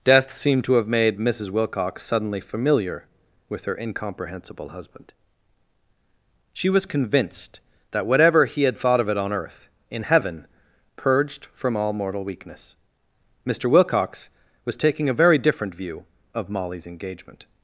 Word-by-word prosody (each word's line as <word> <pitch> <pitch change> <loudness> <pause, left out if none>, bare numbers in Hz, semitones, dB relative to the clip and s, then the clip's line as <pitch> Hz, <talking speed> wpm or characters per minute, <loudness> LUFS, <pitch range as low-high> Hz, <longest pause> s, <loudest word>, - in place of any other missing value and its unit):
Death 130 0 +6
seemed 135 -3 +1
to 130 - +2
have 115 -4 +3
made 110 -3 +2
Missus 110 -3 -2
Wilcox 100 -3 -3
suddenly 105 -3 -2
familiar 110 -1 -1 0.4
with - - -8
her - - -4
incomprehensible 95 -5 -9
husband. - - -17 1.4
She 185 - 0
was 195 0 +2
convinced 135 - -1 0.3
that - - -2
whatever 160 +6 +7
he 145 - -3
had 130 -5 +2
thought 125 -1 +3
of 115 -3 0
it 105 - 0
on 100 0 -2
earth, 105 - -7 0.2
in 115 -1 -6
heaven, 100 - +1 0.5
purged 140 +2 0
from 125 -3 -2
all 105 0 -1
mortal 100 -1 -5
weakness, 95 -2 -12 0.7
Mister - - -2
Wilcox - - +3 0.3
was - - -5
taking 150 -2 +1
a - - +1
very 165 +2 +7
different 105 - -1
view 90 -3 -10 0.3
of - - -5
Molly's 90 -4 -6
engagement. 90 +1 -12
110 Hz, 145 wpm, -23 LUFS, 100-135 Hz, 1.4 s, whatever